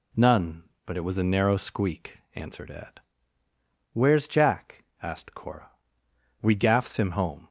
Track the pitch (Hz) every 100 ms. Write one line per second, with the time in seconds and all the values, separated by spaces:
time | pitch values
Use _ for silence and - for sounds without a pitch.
0 | _ - 120 98 85 82 _ _ - 87
1 | 85 95 92 95 98 101 - - 98 80
2 | - - _ - 80 - - 80 - -
3 | _ _ _ _ _ _ _ _ _ 117
4 | 135 151 - 151 147 90 _ - _ _
5 | 85 80 - - - - - _ _ _
6 | _ _ _ _ 110 101 110 117 - -
7 | 98 90 87 71 -